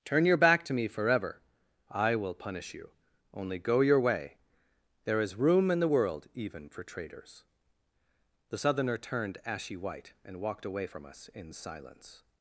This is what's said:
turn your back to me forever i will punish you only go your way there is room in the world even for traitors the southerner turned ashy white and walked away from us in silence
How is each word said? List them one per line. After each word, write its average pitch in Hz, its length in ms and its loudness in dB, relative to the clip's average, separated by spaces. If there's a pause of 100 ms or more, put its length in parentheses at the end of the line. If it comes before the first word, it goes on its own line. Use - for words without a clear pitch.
turn 156 200 4
your 180 120 6
back 165 280 6
to - 80 -4
me 120 140 0
forever 107 540 0 (480)
i 110 260 0
will 98 180 -2
punish 92 400 -8
you 80 180 -14 (420)
only 92 260 -6
go 117 220 2
your 139 180 6
way 107 380 -2 (680)
there 110 160 2
is 95 140 -2
room 180 360 4
in 170 80 2
the 170 80 2
world 107 480 2
even 85 360 -8
for - 140 -12
traitors - 600 -14 (1040)
the 107 80 -8
southerner 131 400 0
turned 110 480 -6
ashy 104 320 -8
white 85 360 -8 (120)
and 92 160 -12
walked 104 240 -6
away 98 220 -4
from 78 200 -12
us - 280 -20
in 82 200 -14
silence - 720 -16 (180)